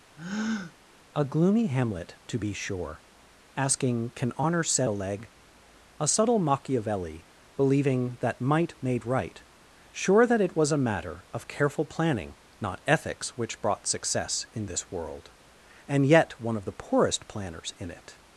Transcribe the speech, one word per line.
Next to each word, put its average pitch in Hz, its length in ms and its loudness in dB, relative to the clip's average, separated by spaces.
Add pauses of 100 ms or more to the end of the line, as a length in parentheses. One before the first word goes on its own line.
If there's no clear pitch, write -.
(1160)
A 151 60 0
gloomy 185 440 2
Hamlet 117 500 -2 (100)
to 123 100 -6
be 107 140 -2
sure, 90 500 -8 (540)
asking 123 640 0
"can 120 200 -2
honor 160 280 0
set 127 260 2
a 113 60 2
leg?" 101 400 -4 (680)
a 151 60 0
subtle 226 320 4
Machiavelli 107 880 0 (300)
believing 135 640 2
that - 200 -2
might 151 400 2
made 123 260 -2
right, 117 360 -4 (480)
sure 220 380 4
that 233 120 4
it 180 160 2
was 156 160 4
a 139 140 2
matter 87 480 -4
of - 140 -8
careful 147 380 0
planning, 117 500 -2 (240)
not 95 260 -4
ethics - 440 0
which - 300 -8
brought - 280 -2
success - 680 -4
in 107 140 -6
this - 240 -8
world, 78 400 -8 (560)
and 139 180 4
yet 156 340 4
one 113 160 -4
of 98 100 -6
the 101 120 -8
poorest 196 500 0
planners 87 520 -10
in 90 120 -10
it. - 280 -18 (200)